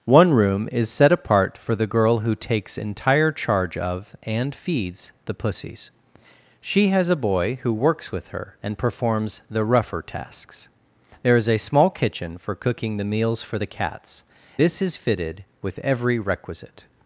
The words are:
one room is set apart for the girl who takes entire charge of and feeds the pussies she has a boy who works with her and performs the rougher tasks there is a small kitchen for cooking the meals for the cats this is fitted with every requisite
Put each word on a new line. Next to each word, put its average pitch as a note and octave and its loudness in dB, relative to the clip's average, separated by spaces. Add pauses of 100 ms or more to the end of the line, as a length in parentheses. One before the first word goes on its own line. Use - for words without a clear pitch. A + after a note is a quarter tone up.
one E3 8
room G#2 4
is A#2 -2
set C#3+ 6
apart - 2
for - -2
the G#2+ 0
girl A2+ 2
who A2 0
takes - -4
entire C3+ 0
charge F#2 -2
of F2+ -4 (140)
and A#2+ -4
feeds G2 -6 (160)
the - -6
pussies - -6 (680)
she G3+ 2
has F#3+ 2
a D#3 0
boy G2 0
who B2 0
works C3 0
with - -8
her F2+ -10
and G#2 -6
performs A2 -2
the G#2+ -2
rougher G#2+ 0
tasks - -12 (520)
there B2 4
is A2+ 2
a A2 2
small D#3+ 4
kitchen F2 -4
for G2+ -6
cooking A2+ -4
the G2+ -4
meals A2 0
for - -6
the G2+ -2
cats - -8 (360)
this E3+ 2
is F#3 -2
fitted F2+ -2 (180)
with - -6
every B2 0
requisite - -6 (220)